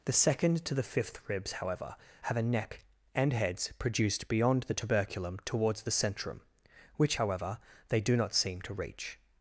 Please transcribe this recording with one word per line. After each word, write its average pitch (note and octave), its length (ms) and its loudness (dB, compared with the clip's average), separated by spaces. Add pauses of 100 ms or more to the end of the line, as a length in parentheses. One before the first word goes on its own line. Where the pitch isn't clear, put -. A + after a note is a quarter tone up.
The B2+ 80 0
second E3 520 4
to - 80 -2
the C3+ 100 2
fifth - 460 -4
ribs, G2 240 -4
however, - 420 -4 (280)
have A#2 140 -2
a A#2 40 2
neck A#2 420 -2 (300)
and C3+ 200 2
heads G2 440 -2
produced A2 500 0
beyond B2 360 4
the - 100 -4
tuberculum G2 720 -2
towards A2 380 0
the A2 100 -4
centrum, - 480 -2 (560)
which, D3+ 220 2
however, G2 420 0 (320)
they A2+ 120 2
do A#2+ 140 4
not A2 200 0
seem F2+ 280 0
to - 100 -8
reach. - 460 -8 (220)